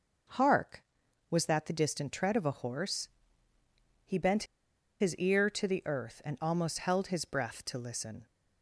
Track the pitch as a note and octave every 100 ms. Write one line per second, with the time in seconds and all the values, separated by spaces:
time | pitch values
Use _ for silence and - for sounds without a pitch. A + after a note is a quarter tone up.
0 | _ _ _ - C#4 D#3+ - - _ _
1 | _ _ _ E3+ - D#3 - D#3+ D3+ -
2 | C#3+ - F#3+ A3 D3 - B2 B2+ F#3+ -
3 | - _ _ _ _ _ _ _ _ _
4 | _ F#3 F#3 G#3+ - _ _ _ _ _
5 | G3 - F#3 G3 G3+ - G3 F#3 - C#3
6 | A2+ - D3 - D#3+ E3+ E3 - - F#3
7 | F#3+ F3 - C#3+ A2+ - - B2+ A#2+ A#2
8 | A2+ G#2+ A2 _ _ _